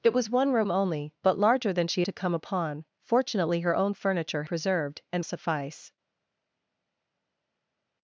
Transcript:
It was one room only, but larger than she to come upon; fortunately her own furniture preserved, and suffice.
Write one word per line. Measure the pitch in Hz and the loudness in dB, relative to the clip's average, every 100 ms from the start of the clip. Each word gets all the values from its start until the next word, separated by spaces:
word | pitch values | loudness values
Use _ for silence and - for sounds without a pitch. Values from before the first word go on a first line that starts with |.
It | 233 | 4
was | 247 226 | 2 0
one | 247 277 | 0 2
room | 247 214 | 2 0
only, | 185 196 151 147 _ | 0 0 -2 -6 _
but | 190 180 | 2 4
larger | 208 254 208 | 2 4 0
than | 180 170 | 0 0
she | - | 0
to | 175 | -2
come | - 185 | -2 -2
upon; | 170 - 185 160 147 - _ | -2 -2 -4 -2 -6 -12 _
fortunately | - 240 254 202 165 170 | 0 0 2 0 0 2
her | 170 | 2
own | 170 202 | 2 0
furniture | 202 196 185 160 156 | 0 0 0 -2 -4
preserved, | 151 170 190 180 143 147 _ | -4 -2 0 0 -2 -8 _
and | 180 | -4
suffice. | 170 170 - 156 139 - - _ _ _ _ _ _ _ _ _ _ _ _ _ _ _ _ _ _ _ _ _ _ | -4 -6 -2 -2 -4 -10 -20 _ _ _ _ _ _ _ _ _ _ _ _ _ _ _ _ _ _ _ _ _ _